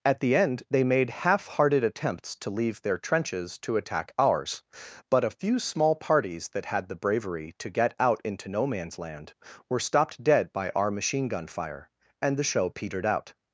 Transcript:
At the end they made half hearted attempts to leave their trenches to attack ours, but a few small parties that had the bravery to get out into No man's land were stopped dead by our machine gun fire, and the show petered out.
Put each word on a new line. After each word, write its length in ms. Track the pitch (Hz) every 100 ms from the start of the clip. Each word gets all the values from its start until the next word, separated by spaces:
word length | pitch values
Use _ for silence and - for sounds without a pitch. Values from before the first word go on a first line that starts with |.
At 160 | 139 139
the 160 | 123
end 280 | 139 185 123 -
they 120 | 135
made 280 | 127 131 127
half 360 | - 170 196 -
hearted 380 | - 147 139
attempts 500 | 117 - 131 90 - -
to 140 | -
leave 320 | 101 117 107
their 140 | 104 90
trenches 640 | - 160 156 92 87 -
to 180 | - 110
attack 380 | - 87 78 -
ours, 440 | 131 80 69 - _ - - - _
but 160 | 131 117
a 40 |
few 300 | - 196 247
small 340 | - 160 156
parties 540 | 156 - 151 104 82 -
that 160 | 101 -
had 220 | 104 95
the 80 | 92
bravery 580 | 101 110 101 82 78 -
to 100 | 107
get 260 | 90 117 -
out 220 | 131 110
into 240 | 110 95 98
No 180 | 101 139
man's 320 | 104 85 -
land 360 | 82 76 78 _ - - _
were 100 | 123
stopped 440 | - 147 156 -
dead 300 | 127 139 92
by 160 | 98 92
our 200 | - 104
machine 380 | 104 - 139 131
gun 200 | 98 85
fire, 420 | - 80 71 - _ _ _
and 160 | 143 139
the 60 |
show 260 | 143 120 92
petered 340 | - 101 95
out. 300 | 107 92 - _ _